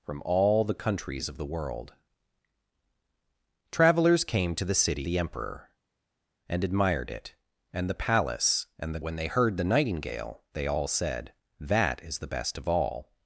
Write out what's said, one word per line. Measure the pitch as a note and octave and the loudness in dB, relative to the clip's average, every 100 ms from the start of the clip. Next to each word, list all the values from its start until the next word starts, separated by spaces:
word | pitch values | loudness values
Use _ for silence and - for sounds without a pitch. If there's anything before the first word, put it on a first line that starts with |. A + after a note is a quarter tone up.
From | - C#2+ | -6 -6
all | - F2+ G2+ G#2+ | 0 4 6 4
the | G#2+ | 2
countries | G2+ A2+ G2 - C2+ D2 | 0 -2 -2 -4 -6 -6
of | C#2 | -6
the | |
world | D2 E2 C#2+ A#1 - _ _ _ _ _ _ _ _ _ _ _ _ _ _ _ _ _ _ | -4 -4 -4 -6 -10 _ _ _ _ _ _ _ _ _ _ _ _ _ _ _ _ _ _
travelers | - E3 E3 E3 E3+ | 4 6 6 6 4
came | - G#2 F2 | 2 0 0
to | D#2+ | -2
the | F2+ | 0
city | G2 - C#2 | 0 0 0
the | D2 F2 | 0 0
Emperor, | E2+ A#1+ G#1 G1+ - _ _ _ _ _ _ _ - | 0 -4 -8 -10 -16 _ _ _ _ _ _ _ -4
and | F2 | -2
admired | F#2 G2 F#2+ D2+ A#1 | 0 2 2 2 -4
it, | A1+ - _ _ _ _ | -10 -12 _ _ _ _
and | F2+ F2+ | -6 -4
the | |
palace, | - - A2+ C#2+ A#1 - - - - | -4 2 2 2 0 0 0 -4 -8
and | D#2+ | -6
the | D#2+ | -4
when | D#2 | -4
they | D#2+ D#2+ | -4 0
heard | - A#2+ F2+ | 4 4 4
the | |
Nightingale, | F2+ A#2+ C#3 E2+ B1+ A#1 A1 A1+ _ | 2 4 2 -2 -4 -6 -8 -10 _
they | D2+ C#2+ | -4 0
all | D2+ C#2+ | 0 -2
said, | - E2 A#1+ - _ _ _ | -2 -2 -4 -8 _ _ _
"That | D2 G#2+ F2 - | 0 2 2 -2
is | D#2+ - | -8 -10
the | C#2 | -6
best | B1+ - - | -4 -4 -4
of | D2+ | 0
all!" | E2+ B1+ A#1 - _ | 0 0 -4 -12 _